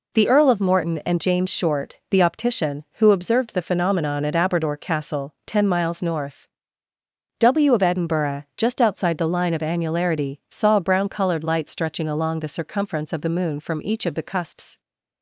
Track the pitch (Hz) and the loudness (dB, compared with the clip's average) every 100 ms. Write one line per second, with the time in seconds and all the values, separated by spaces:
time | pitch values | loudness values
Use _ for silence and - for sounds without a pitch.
0 | _ - 214 269 294 208 190 185 170 165 | _ 2 4 4 4 4 2 2 0 -4
1 | - 175 180 180 185 - 170 143 - - | -2 0 0 0 0 -2 0 -2 -4 -14
2 | _ 190 175 - 240 - 151 143 - _ | _ 2 2 0 -4 -2 -2 -4 -12 _
3 | 214 190 - 240 240 185 - 175 180 190 | 4 4 2 0 0 -4 -2 0 0 0
4 | 151 147 151 165 180 180 156 147 - 156 | -2 -2 -2 0 0 0 -2 -4 -4 -4
5 | 147 147 139 _ - 214 202 175 170 170 | -2 -6 -6 _ -4 0 2 0 -2 -2
6 | 170 160 143 - _ _ _ _ _ _ | -4 -4 -6 -10 _ _ _ _ _ _
7 | _ _ _ _ 233 262 285 226 180 175 | _ _ _ _ 2 4 4 4 2 2
8 | 170 156 147 143 - - 233 - 226 - | 0 0 0 -4 -10 -2 -2 2 0 2
9 | 180 165 160 175 175 160 156 170 165 170 | -2 0 0 0 0 -2 -2 -2 -2 -2
10 | 180 160 139 139 _ - 214 214 175 185 | 0 -2 -4 -6 _ 0 2 4 2 0
11 | 196 - 190 160 160 165 151 - 160 - | 0 -2 0 0 0 -2 -4 -4 -4 -2
12 | 156 151 160 160 156 - 156 208 202 156 | -2 -2 -2 -2 -4 -6 -6 -4 -4 -4
13 | 151 151 165 170 175 147 - 156 - 220 | -4 -4 -2 0 -2 -4 -4 -4 -4 -2
14 | 185 156 - 190 170 - - - _ _ | -2 -4 -4 -6 -6 -10 -14 -14 _ _
15 | _ _ | _ _